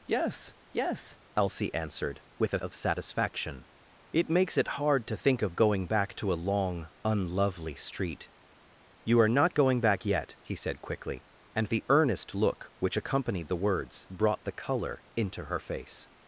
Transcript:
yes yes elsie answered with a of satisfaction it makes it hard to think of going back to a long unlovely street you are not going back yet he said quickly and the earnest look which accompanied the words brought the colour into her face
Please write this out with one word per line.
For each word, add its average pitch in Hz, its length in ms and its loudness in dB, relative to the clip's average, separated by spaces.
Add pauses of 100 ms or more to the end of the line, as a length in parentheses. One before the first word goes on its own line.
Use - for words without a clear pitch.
yes 226 500 -2 (160)
yes - 480 -4 (180)
elsie 101 380 0
answered 80 480 -4 (160)
with 110 160 2
a 92 60 -2
of 90 140 -6
satisfaction 87 920 -4 (440)
it 165 180 0
makes 175 280 2
it - 220 -2
hard 147 280 2
to 113 100 -4
think 131 260 2
of 87 120 -2
going 104 320 4
back 101 280 0
to 98 180 0
a 85 80 0
long 90 480 0 (160)
unlovely 92 720 0
street - 560 -6 (760)
you 117 140 6
are 110 100 8
not 143 240 4
going 131 280 4
back 107 240 2
yet 92 360 0
he - 140 -6
said - 260 -4
quickly - 440 -6 (300)
and 110 120 0
the - 220 -2
earnest 139 460 2
look - 440 0
which 92 160 0
accompanied 107 540 -2
the 90 80 0
words 85 520 -2
brought 101 360 0
the 98 80 -4
colour 90 500 -4 (140)
into 95 280 -2
her 80 140 -2
face - 500 -6 (180)